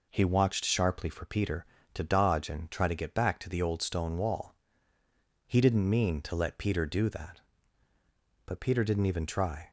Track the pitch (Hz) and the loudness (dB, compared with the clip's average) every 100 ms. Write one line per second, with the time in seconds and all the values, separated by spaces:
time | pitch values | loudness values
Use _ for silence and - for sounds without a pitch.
0 | _ - 92 95 95 - - - 92 - | _ 2 4 4 2 0 -2 2 0 0
1 | 82 - - 107 98 80 - _ _ - | -6 -8 -6 -2 -2 -4 -8 _ _ -8
2 | 82 95 98 78 76 78 80 - 90 85 | 2 4 4 2 -2 -8 -8 -2 -2 0
3 | 80 - 117 - - 87 85 82 - 87 | -4 0 -2 -2 -6 -2 -2 -2 -4 -4
4 | 82 82 110 92 - _ _ _ _ _ | -4 -2 -4 -4 -10 _ _ _ _ _
5 | _ _ _ _ _ 120 127 113 95 113 | _ _ _ _ _ 4 6 4 2 2
6 | 104 78 - 85 85 - 101 90 76 95 | 2 -2 -4 -2 -2 -2 -2 0 0 0
7 | 110 78 80 - _ _ _ _ _ _ | -2 -4 -14 -16 _ _ _ _ _ _
8 | _ _ _ _ - - - 123 107 101 | _ _ _ _ -10 -6 0 0 2 2
9 | 98 87 78 - 92 76 - | 2 0 -4 -2 -2 -4 -14